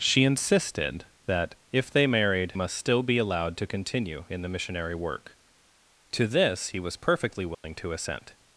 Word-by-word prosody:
She 130 Hz, -, +7 dB
insisted 140 Hz, +7 st, +2 dB, 0.2 s
that, -, -, 0 dB, 0.2 s
if 130 Hz, +1 st, +1 dB
they 145 Hz, -1 st, +6 dB
married, 100 Hz, -7 st, +3 dB
must 90 Hz, -1 st, -3 dB
still 125 Hz, 0 st, +2 dB
be 125 Hz, -1 st, +3 dB
allowed 85 Hz, -7 st, 0 dB
to 105 Hz, -, -3 dB
continue 95 Hz, -3 st, -4 dB
in 90 Hz, -1 st, -7 dB
the 90 Hz, -, -6 dB
missionary 85 Hz, -2 st, -4 dB
work. 85 Hz, 0 st, -7 dB, 0.8 s
To 120 Hz, -, +2 dB
this 95 Hz, -3 st, +2 dB
he 95 Hz, -, -5 dB
was 90 Hz, 0 st, -6 dB
perfectly 120 Hz, -, 0 dB
willing 80 Hz, -1 st, -10 dB
to 85 Hz, -, -7 dB
assent. 80 Hz, -, -6 dB
95 Hz, 170 wpm, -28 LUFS, 85-125 Hz, 0.8 s, She